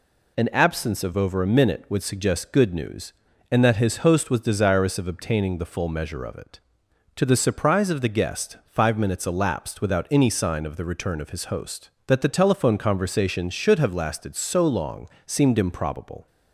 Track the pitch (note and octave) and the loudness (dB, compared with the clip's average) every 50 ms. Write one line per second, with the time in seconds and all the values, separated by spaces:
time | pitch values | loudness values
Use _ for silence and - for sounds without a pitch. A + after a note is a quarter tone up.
0 | _ _ _ _ _ _ _ - A#2 - - B2+ D#3 F3 - - - B2 G2 - | _ _ _ _ _ _ _ -2 -2 0 4 4 4 4 2 -2 -4 -4 -2 -2
1 | - F#2 E2+ G2+ G2 F#2 F2+ F#2 F#2 F#2+ A2+ C#3 C#3 G#2 D#2+ - - _ G2+ G2+ | -4 -2 0 0 0 0 0 0 0 2 4 4 4 4 2 -2 -6 _ -4 -4
2 | - - G#2+ G2 F#2+ G2 F2 - - _ - C#3 B2+ F#2+ F2 E2 C2 G1+ G1+ - | -4 -6 -8 -2 0 0 0 0 -4 _ 2 2 2 2 0 -8 -8 -8 -12 -14
3 | - - _ _ _ _ _ _ _ _ B2 B2 B2 B2 A2+ G2 A#2+ A2+ - - | -16 -16 _ _ _ _ _ _ _ _ 2 4 6 4 4 4 0 0 0 2
4 | - E3 E3 D3+ - - B2+ A2+ - A#2+ G#2+ G2+ G#2+ G2 F#2+ F#2+ F#2+ F#2+ - - | 4 4 4 4 2 0 -2 0 0 -2 0 2 4 4 4 4 2 0 -2 -4
5 | F2 F2+ E2+ - - - A#2 G#2+ G2 F#2 F#2 E2 E2+ - - F#2 E2+ E2+ D#2+ D#2 | -6 -6 -8 -8 -4 -2 0 0 0 0 -2 -4 -6 -6 -4 -4 -4 -4 -4 -4
6 | D#2+ D2 D#2 C2 B1 A1+ G#1 - - _ - _ _ _ _ _ _ _ _ _ | -6 -6 -8 -10 -10 -10 -12 -16 -20 _ -20 _ _ _ _ _ _ _ _ _
7 | _ _ _ - C#3+ B2+ C3 - - C#3 - - - D3 E3 G3+ G#3 F#3 E3 C#3 | _ _ _ -4 2 2 2 2 2 -2 -2 0 0 2 2 2 0 -2 -2 -2
8 | B2 A#2 G2+ G#2+ F#2 - - - - - - - _ _ _ - A2+ A2+ A2+ G#2+ | -4 -2 0 0 -2 -2 -2 -8 -10 -12 -14 -20 _ _ _ 2 2 2 2 2
9 | A2 F#2+ F2+ - - F#2+ F2 F2+ G2 F#2+ D2 - _ - - - - F#2+ F#2+ E2+ | 0 0 0 -2 -4 -4 -2 0 0 -2 -2 -4 _ -14 -8 -6 -4 -2 -2 -2
10 | - - D3 C#3+ C3+ A2+ - - A2+ F2 D#2+ D2+ D#2 D2+ D2+ F2 F2 E2+ F2 - | -2 2 2 4 4 4 2 -2 -2 -2 -2 -4 -6 -6 -6 -6 -6 -6 -6 -6
11 | - G2+ E2+ D2+ D2 - - E2+ - - G#2+ D#2 G#1 - - - - _ _ _ | -4 -6 -4 -6 -6 -8 -10 -12 -8 -6 -6 -8 -8 -10 -14 -16 -16 _ _ _
12 | _ - C3 C3 - D3 - - F#3+ G3 F#3+ - - B2+ G#2+ G2 - A2 G2+ F#2 | _ 0 0 2 2 -2 2 2 2 2 2 2 2 2 2 2 0 0 0 0
13 | F#2 F2+ - A2 G2 F#2 - F#2+ F2 F2+ - - - G#3+ G#3+ D#3+ D3 G#2 F2 F2 | -2 -2 0 0 0 0 -2 -4 -6 -6 -6 -2 2 2 2 4 2 -2 0 -4
14 | D#2+ D#2 - - - D2 C#2+ - - - - F3+ E3+ D#3+ B2 F#2+ D#2 C2+ G#1+ G1+ | -4 -4 -6 -8 -14 -12 -10 -8 -8 -2 0 2 2 2 0 0 -4 -4 -8 -12
15 | B1 - _ _ _ - - - D3 C3 A#2+ A2 F#2+ F2+ - - F#2 D2 - B1 | -16 -18 _ _ _ -8 0 4 4 4 4 2 0 0 -2 -4 -4 -4 -4 -6
16 | - - - - - _ _ _ _ _ | -10 -14 -16 -18 -18 _ _ _ _ _